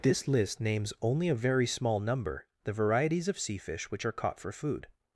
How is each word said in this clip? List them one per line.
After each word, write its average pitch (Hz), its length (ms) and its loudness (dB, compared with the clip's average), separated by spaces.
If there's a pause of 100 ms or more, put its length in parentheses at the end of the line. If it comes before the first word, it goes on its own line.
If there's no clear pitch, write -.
This 175 240 2
list 123 320 2
names 107 340 -2 (100)
only 151 260 2
a 151 60 2
very 123 320 2
small 113 320 0
number 104 480 -2 (160)
the 107 100 -4
varieties 135 540 2
of 196 120 -4
sea 98 200 -4
fish - 320 -8
which 101 120 -6
are 113 80 0
caught - 280 -4
for 95 120 -6
food. 113 360 -4 (280)